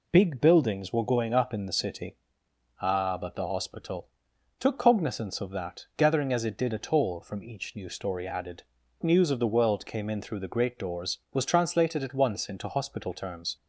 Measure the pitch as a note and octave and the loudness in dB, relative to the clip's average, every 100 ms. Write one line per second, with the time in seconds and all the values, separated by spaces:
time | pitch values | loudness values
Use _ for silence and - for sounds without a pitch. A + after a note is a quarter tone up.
0 | _ F3 G3 C3+ D3+ F3 A#2 G2 F#2+ A#2 | _ 6 6 4 6 6 6 -2 -2 -2
1 | A2 B2 A2+ B2+ A#2+ G#2 G2 - G2+ - | 2 0 2 2 2 -4 -2 -2 -4 -6
2 | F#2 _ _ _ _ _ _ _ F#2+ F#2+ | -12 _ _ _ _ _ _ _ 0 0
3 | F#2+ F2+ F2+ - F2+ F#2 - - - F2+ | 0 -2 -4 -4 -4 -4 -4 -10 -8 -8
4 | - _ _ _ _ _ C#4 C#4 C4+ A3 | -8 _ _ _ _ _ -2 4 4 4
5 | D3+ - G#2 - F#2+ F#2+ F2+ - - - | 0 -4 -8 -6 -6 -6 -6 -12 -18 2
6 | D3+ D3+ C#3 B2 A2+ G#2 B2+ G#2+ - D#3 | 2 2 0 -2 -2 -2 -4 -4 0 0
7 | G#2+ E2+ - G#2 F2 G2 - G#2 F#2 - | 0 -4 -8 -10 -10 -12 -10 -10 -10 -6
8 | G#2 F#2 F2+ F2+ F2+ E2+ _ _ _ _ | -4 -4 -4 -6 -8 -12 _ _ _ _
9 | E3 F3 E3 B2+ A#2 A2+ A2+ G2+ - A2 | 2 4 4 2 2 4 4 2 -2 -6
10 | G#2 G#2+ - G#2 F#2+ A#2 B2 - F#2+ F2 | -4 -4 -4 -6 -4 0 0 0 -6 -4
11 | F2+ - _ C3+ - F3 F3 E3+ E3 D3+ | -6 -8 _ -4 2 2 2 2 0 0
12 | C3+ C3+ C3 G2 - G2 G2+ C#3 - - | -4 0 0 0 -8 -8 -4 -4 -4 -6
13 | F#2+ - F#2+ E2+ E2+ - | -6 -6 -8 -8 -10 -12